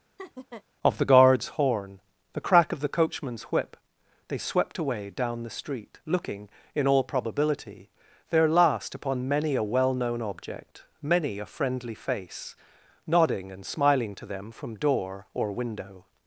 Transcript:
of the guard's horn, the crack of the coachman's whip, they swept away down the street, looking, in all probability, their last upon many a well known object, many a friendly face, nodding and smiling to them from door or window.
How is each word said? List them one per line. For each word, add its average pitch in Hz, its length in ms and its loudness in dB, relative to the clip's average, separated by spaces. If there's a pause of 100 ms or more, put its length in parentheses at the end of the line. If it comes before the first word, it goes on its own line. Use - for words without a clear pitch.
(840)
of - 140 2
the - 80 0
guard's 131 460 8
horn, 101 500 -2 (360)
the - 60 -4
crack 175 320 4
of 147 80 -6
the 143 80 -2
coachman's 143 560 -2
whip, - 320 -2 (520)
they 131 100 -4
swept - 400 -2
away 117 360 -4
down 120 280 -2
the 113 80 -8
street, - 560 -10
looking, 117 420 -4 (260)
in 143 120 0
all 139 160 4
probability, 113 840 -4 (420)
their 160 180 4
last 156 460 2
upon 131 340 -4
many 147 280 0
a 113 80 0
well 131 300 2
known 120 280 -2
object, - 600 -8 (200)
many 143 380 0
a 104 60 -6
friendly 127 480 -4
face, - 600 -6 (540)
nodding 131 420 2
and 95 160 -12
smiling 139 480 2
to 104 120 -12
them 98 260 -8
from 113 240 -8
door 98 580 0
or 107 180 -2
window. 98 520 -6 (220)